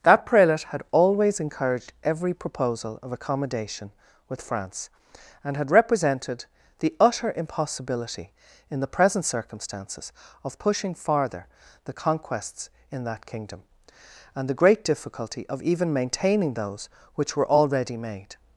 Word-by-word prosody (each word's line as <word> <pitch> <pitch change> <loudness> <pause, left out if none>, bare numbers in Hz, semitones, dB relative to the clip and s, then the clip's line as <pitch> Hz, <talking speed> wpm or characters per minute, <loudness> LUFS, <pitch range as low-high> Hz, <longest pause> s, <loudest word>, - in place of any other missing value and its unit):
That - - +9
prelate 175 -9 +6
had 145 - -5
always 200 +4 +5
encouraged 130 -6 -3
every 165 +4 0
proposal 115 -9 -4
of 130 - -11
accommodation 125 -7 -5 0.4
with 130 - -8
France; 100 -6 -6 0.5
and 140 0 -4
had 145 -1 -3
represented 150 - +3 0.3
the 160 -1 -1
utter 230 +1 +5
impossibility, 135 -7 -5 0.4
in 140 - -4
the 135 - -3
present 185 -1 +3
circumstances, 110 -5 -6 0.3
of 135 -1 -9
pushing 205 -3 -1
farther 135 - -2 0.4
the - - -9
conquests 160 0 -4 0.2
in 135 -2 -7
that 110 -1 -8
kingdom, 100 -4 -12 0.7
and 135 0 -4
the 140 - -3
great 205 +5 +7
difficulty 125 -7 -4
of 135 -1 -7
even 175 -1 +1
maintaining 145 +6 +1
those 100 -3 -7 0.3
which 145 0 -2
were - - +1
already 140 -4 +3
made. 105 -4 -11
140 Hz, 130 wpm, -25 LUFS, 120-170 Hz, 0.7 s, That